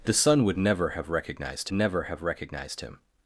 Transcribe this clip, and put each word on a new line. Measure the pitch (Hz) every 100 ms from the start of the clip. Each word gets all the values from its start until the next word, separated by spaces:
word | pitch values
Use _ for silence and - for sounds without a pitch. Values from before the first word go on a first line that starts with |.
The | -
son | 107 147 151
would | 107 90
never | 101 92 82
have | 85 78
recognized | 82 - 73 67 65 -
never | 98 104 90
have | 78 80
recognized | 85 78 76 71 69 -
him. | 60 - _ _